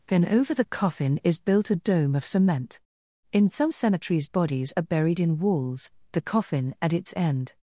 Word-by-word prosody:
Then 180 -2 +3
over 245 - +2
the 255 -5 0
coffin 150 -8 -1
is 170 -2 +2
built 200 +4 +1
a 210 - +3
dome 170 -6 +1
of 140 -2 -2
cement. 180 - +1 0.5
In 205 -1 +5
some 295 - +2
cemeteries 180 - 0
bodies 140 -8 -1
are 180 - +1
buried 165 +1 0
in 165 -3 +1
walls, 140 -9 -2 0.2
the 170 - 0
coffin 150 -11 -2
at 165 0 0
its 175 +3 -3
end. 135 -7 -2
170 Hz, 175 wpm, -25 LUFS, 145-195 Hz, 0.5 s, In